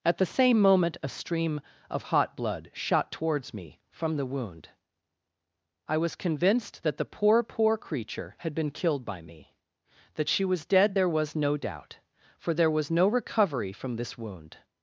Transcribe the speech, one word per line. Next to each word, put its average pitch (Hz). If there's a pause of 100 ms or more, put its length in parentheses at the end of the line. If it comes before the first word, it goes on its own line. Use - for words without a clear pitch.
At 175
the 196
same 254
moment 190
a 143
stream 165 (260)
of -
hot 151
blood 95
shot -
towards 151
me 87 (120)
from 160
the 139
wound. 123 (1160)
I 156
was 165
convinced 175
that 151
the 143
poor 220
poor 220
creature 110
had 156
been 156
killed 147
by 92
me. 82 (600)
That 151
she -
was 185
dead 196
there 185
was 156
no 147
doubt, 90 (380)
for -
there 160
was 151
no 170
recovery 156
from 123
this 120
wound. 95 (260)